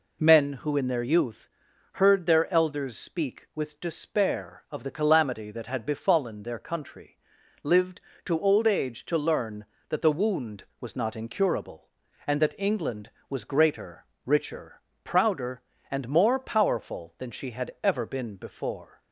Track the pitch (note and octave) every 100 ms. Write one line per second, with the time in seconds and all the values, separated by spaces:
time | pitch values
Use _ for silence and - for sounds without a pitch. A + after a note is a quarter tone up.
0 | _ _ D#3+ D#3+ C#3+ C3+ D3+ C#3+ B2+ B2
1 | A#2+ E3+ B2+ G2+ - _ _ _ _ -
2 | G3 G3 E3+ D#3+ E3 E3+ D#3+ C#3+ C3+ A2+
3 | - - C#3 - _ - D3+ - F3 -
4 | - G#3 F#3+ A#2 F2 F2+ _ C#3+ A#2+ C3
5 | D3+ D#3 D3 A2 G#2+ G#2+ A2+ B2+ A2+ C#3+
6 | - E3 B2 G#2+ G#2 A#2 - E3+ C#3 G2
7 | E2 _ _ _ _ _ C#3+ F3+ F#3 F3+
8 | _ - - D#3+ G3 G3+ A3 F#3+ C3 A#2
9 | - E3 D3+ D3+ A2+ G#2 G#2+ _ _ D3
10 | D#3+ D3+ G#3+ F3 A#2 G2+ - _ A#2 C3
11 | A2 A2+ A2+ - F#3+ B2 F#2 D#2+ _ _
12 | _ _ - D3 D3+ - G3+ G#3+ D3+ G#2+
13 | G#2 _ _ B2+ - C#3+ D#3+ B2+ F#2 E2+
14 | _ _ - D3 - D3+ - - _ _
15 | - F3+ A3 E3 B2 B2+ _ _ _ C#3
16 | A#2+ D3+ G#3+ C4 - A3 F3 A#2+ - G2
17 | E2+ _ B2 - C3 A2+ B2 - G#3 D3
18 | G#2+ C3+ A#2+ G2+ A2+ - C3+ G2 E2+ -
19 | _